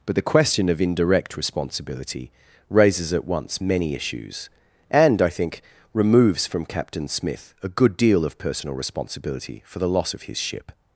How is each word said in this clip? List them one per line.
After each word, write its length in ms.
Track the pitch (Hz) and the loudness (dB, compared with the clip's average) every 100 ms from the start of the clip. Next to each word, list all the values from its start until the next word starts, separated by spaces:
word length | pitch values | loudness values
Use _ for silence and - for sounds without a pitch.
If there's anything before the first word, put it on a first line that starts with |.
But 100 | - | 0
the 60 | - | -2
question 480 | - 156 147 - 92 | 4 4 4 0 0
of 120 | 78 | 0
indirect 560 | 90 87 87 92 - - | 0 0 2 2 0 -10
responsibility 920 | 78 - 69 - 71 65 65 67 62 _ _ _ _ | -6 -6 -8 -8 -10 -10 -10 -12 -12 _ _ _ _
raises 440 | 101 104 90 80 | 6 6 4 -2
at 120 | 87 | -2
once 360 | - 85 62 - | -2 -6 -4 -6
many 340 | 95 92 82 | 0 0 0
issues 540 | 67 - 58 52 - - _ _ _ _ | -4 -6 -10 -12 -14 -16 _ _ _ _
and, 320 | 139 156 104 | 4 4 4
I 80 | 90 | 2
think, 320 | - 85 - _ _ _ | 0 -4 -4 _ _ _
removes 540 | 110 107 120 117 87 - | 0 4 6 6 2 -4
from 180 | 87 | -4
Captain 420 | 80 87 - 85 71 | -4 -6 -6 -8 -6
Smith 460 | - 85 60 - _ | -6 -6 -8 -14 _
a 80 | 95 | -10
good 280 | - 123 90 | 2 2 4
deal 280 | 117 95 | 4 4
of 120 | 78 - | 0 -4
personal 380 | 78 65 73 | -8 -6 -8
responsibility 840 | 65 65 76 64 - 76 65 - 53 | -8 -8 -8 -10 -8 -8 -8 -10 -16
for 140 | _ - | _ -4
the 100 | 90 | 0
loss 240 | 90 82 | 0 -2
of 100 | - | -8
his 140 | - - | -10 -8
ship. 340 | - - - _ _ | -8 -10 -14 _ _